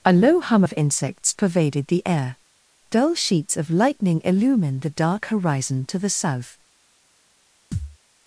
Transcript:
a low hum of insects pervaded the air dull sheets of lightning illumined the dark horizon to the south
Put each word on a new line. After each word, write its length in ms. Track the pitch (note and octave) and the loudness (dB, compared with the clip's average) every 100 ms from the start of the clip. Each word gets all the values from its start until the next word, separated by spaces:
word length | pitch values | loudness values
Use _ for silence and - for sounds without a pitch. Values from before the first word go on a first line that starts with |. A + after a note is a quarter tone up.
a 100 | - | 6
low 260 | F3+ A#3+ F4 | 6 6 2
hum 240 | - A3 | 2 2
of 120 | F3+ - | 2 0
insects 560 | D3 - C3+ - - | -2 -2 -6 -4 -6
pervaded 560 | - G3 F3 D3+ C#3+ C#3 | -2 -2 2 0 -2 -2
the 160 | F3 - | -2 0
air 300 | E3 B2+ B2+ _ _ _ _ _ | -2 -2 -8 _ _ _ _ _
dull 280 | A3 D4 E4+ | 0 2 0
sheets 400 | - E3+ D3+ - | 0 0 0 -6
of 120 | D#3 | 0
lightning 520 | E3 B3+ D4 F#3+ D#3+ | 2 2 2 0 0
illumined 600 | - F#3+ B3 C4 D3+ C3+ | 2 2 2 2 0 -2
the 120 | D3+ | -6
dark 320 | D3 D#3+ G3+ - | -2 -2 -2 -4
horizon 600 | G#3+ F3 C#3 - C3 C3 | -2 0 -2 -2 -4 -4
to 120 | F#3 | -4
the 120 | G3 | -4
south 480 | - F3 B2+ A#2+ - _ _ _ _ _ _ _ _ _ _ _ - - - _ _ | -2 -4 -4 -8 -20 _ _ _ _ _ _ _ _ _ _ _ -8 -8 -16 _ _